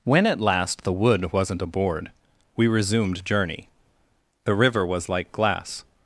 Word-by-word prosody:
When 155 - +5
at 225 - +2
last 95 -4 0
the 95 - -1
wood 95 -3 +2
wasn't 95 -2 -1
aboard 95 +2 -3 0.4
we 115 0 +4
resumed 105 -4 0
journey. 95 -4 -2 0.8
The 105 - +2
river 115 -3 +3
was 90 -1 -4
like 90 -2 -3
glass. - - -2
95 Hz, 150 wpm, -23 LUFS, 90-110 Hz, 0.8 s, When